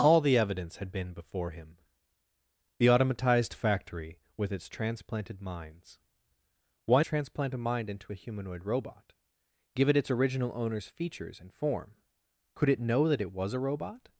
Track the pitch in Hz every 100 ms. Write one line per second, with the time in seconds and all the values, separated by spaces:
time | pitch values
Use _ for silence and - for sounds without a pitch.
0 | 147 165 143 123 104 95 85 - 95 95
1 | 90 87 - 95 87 80 80 80 _ _
2 | _ _ _ _ _ _ _ _ 120 123
3 | 131 120 127 120 117 - 113 98 - 85
4 | 80 - _ - 101 95 - - 110 117
5 | - 110 98 101 95 87 78 85 - -
6 | _ _ _ _ _ _ _ _ - 127
7 | 156 151 139 - 139 123 117 120 104 104
8 | - 101 - 104 95 87 95 127 110 -
9 | _ _ _ _ _ _ _ - 135 143
10 | - 123 131 131 123 - 113 110 - _
11 | 170 - 85 80 90 _ 151 101 90 _
12 | _ _ _ _ _ - 139 117 117 123
13 | 160 135 98 95 98 127 135 147 180 240
14 | -